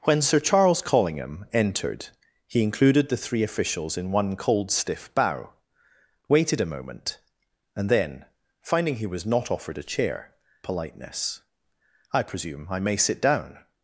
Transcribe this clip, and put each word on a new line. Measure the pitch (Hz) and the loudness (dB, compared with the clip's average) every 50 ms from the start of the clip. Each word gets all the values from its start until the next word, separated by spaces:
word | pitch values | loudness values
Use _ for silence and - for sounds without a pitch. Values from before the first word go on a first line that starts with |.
| - | 2
When | - 151 151 143 | 2 2 2 2
Sir | - - 147 | 2 2 2
Charles | - - - 196 196 185 170 - | 4 4 4 6 6 6 4 2
Collingham | - - - 123 98 85 78 71 64 67 76 90 104 - - | 0 2 4 4 4 2 -2 -4 -8 -8 -10 -12 -10 0 2
entered, | 117 107 101 95 - - 67 53 - - - _ _ _ _ _ _ _ | 2 2 2 0 -2 -4 -4 -6 -6 -12 -18 _ _ _ _ _ _ _
he | _ - 120 110 | _ 0 2 2
included | 107 107 - 139 135 135 147 139 139 | 2 2 6 6 6 6 6 4 2
the | 127 | -2
three | 113 - - 123 113 107 | -4 -2 -4 0 0 0
officials | 101 - - 87 - - 87 78 80 - | 0 0 -2 -2 -2 -2 -6 -6 -6 -6
in | 90 90 92 | -6 -4 0
one | 95 104 101 98 95 | 0 0 0 0 -4
cold, | 95 - - 113 104 101 98 | -2 0 2 2 2 0 -2
stiff | - - - 92 82 - - - _ | -2 -2 -2 -4 -6 -6 -8 -2 _
bow, | 135 123 98 73 62 52 - _ _ _ _ _ _ _ _ _ _ _ _ _ _ _ | 0 2 2 0 -4 -10 -14 _ _ _ _ _ _ _ _ _ _ _ _ _ _ _
waited | _ 139 156 160 - 160 120 | _ 4 4 4 2 0 0
a | 98 | -2
moment, | 82 73 67 64 64 60 58 _ - - - _ _ _ _ _ _ _ _ _ _ _ | -2 -4 -8 -10 -10 -14 -10 _ -10 -10 -10 _ _ _ _ _ _ _ _ _ _ _
and | 107 101 | -4 2
then, | 101 120 110 87 76 67 67 - _ _ _ _ _ _ _ _ | 2 4 2 2 0 -6 -14 -18 _ _ _ _ _ _ _ _
finding | - 170 165 170 160 135 | 0 0 0 0 -2 -4
he | 110 110 | -4 -4
was | 95 90 87 82 | -6 -6 -6 -2
not | 110 117 120 113 - | 0 0 0 0 -2
offered | 92 - - - 76 | -4 -4 -4 -10 -10
a | 78 - | -10 -8
chair, | - - - 123 87 58 50 - - _ _ _ _ _ _ - | -6 -2 -2 0 -2 -2 -6 -10 -16 _ _ _ _ _ _ -8
politeness: | - 95 87 82 78 - - 65 - - - - - - - _ _ _ _ _ _ _ _ _ _ _ _ _ _ - | -6 -4 -4 -6 -8 -10 -14 -16 -12 -10 -8 -8 -8 -10 -12 _ _ _ _ _ _ _ _ _ _ _ _ _ _ -2
"I | 135 113 | -2 -2
presume | - - 90 - 85 71 71 78 90 | -2 -6 -8 -8 -8 -10 -10 -8 -6
I | 95 92 | -4 -2
may | 95 104 104 | 0 0 0
sit | 101 - - 95 - | 0 0 -2 0 0
down?" | - 135 147 110 69 71 71 - _ _ _ _ | 2 2 2 0 -2 -10 -18 -20 _ _ _ _